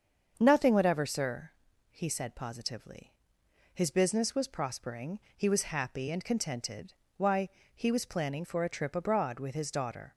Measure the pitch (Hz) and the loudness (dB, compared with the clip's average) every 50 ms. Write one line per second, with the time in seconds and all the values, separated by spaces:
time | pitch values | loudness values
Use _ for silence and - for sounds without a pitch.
0 | _ _ _ _ _ _ _ - 226 262 294 294 - 262 220 202 185 180 165 151 | _ _ _ _ _ _ _ 6 8 8 8 8 6 6 6 6 6 4 2 2
1 | 147 - - - 139 127 120 139 160 156 _ _ _ _ _ _ _ _ _ - | -2 -2 -2 -2 -2 -4 -4 -8 -12 -18 _ _ _ _ _ _ _ _ _ -8
2 | 175 156 - - 135 117 _ - 131 117 117 117 110 - 123 104 _ - - - | -6 -6 -4 -4 -6 -8 _ -10 -10 -10 -10 -8 -10 -10 -10 -10 _ -16 -18 -18
3 | - _ _ _ _ _ _ _ _ _ _ _ _ _ _ - 180 151 - 190 | -18 _ _ _ _ _ _ _ _ _ _ _ _ _ _ -2 -2 0 4 2
4 | 185 180 - 220 226 - - 269 262 - - - 151 131 123 - - 127 120 117 | 2 4 2 0 0 0 0 -2 -4 -2 -4 -4 -4 -4 -4 -8 -8 -8 -8 -8
5 | 123 151 190 208 _ _ _ _ 202 202 196 196 - - 165 147 131 - _ 135 | -8 -8 -8 -10 _ _ _ _ 2 2 2 2 0 -2 -2 -4 -4 -4 _ -6
6 | 131 139 160 185 - - 240 220 - 160 131 123 - - 110 110 175 190 - _ | -4 -4 -4 -6 -2 -2 -2 0 0 -2 -4 -6 -6 -8 -10 -10 -12 -16 -20 _
7 | _ _ _ - 190 202 196 196 190 185 _ _ _ _ _ - - 233 233 247 | _ _ _ 0 2 2 2 2 0 -4 _ _ _ _ _ -2 0 0 0 0
8 | - _ - 185 151 139 143 151 170 - - 170 170 170 - - 156 139 - 180 | -2 _ -2 -2 -2 0 -2 -4 -6 -4 -2 -2 -2 -2 -2 -4 -4 -4 -4 -4
9 | 170 214 220 208 165 127 120 117 135 139 127 151 151 143 - 151 131 120 104 101 | 0 0 2 2 0 -2 -4 -6 -8 -6 -4 -4 -6 -4 -4 -4 -4 -4 -6 -10
10 | 104 120 _ | -16 -16 _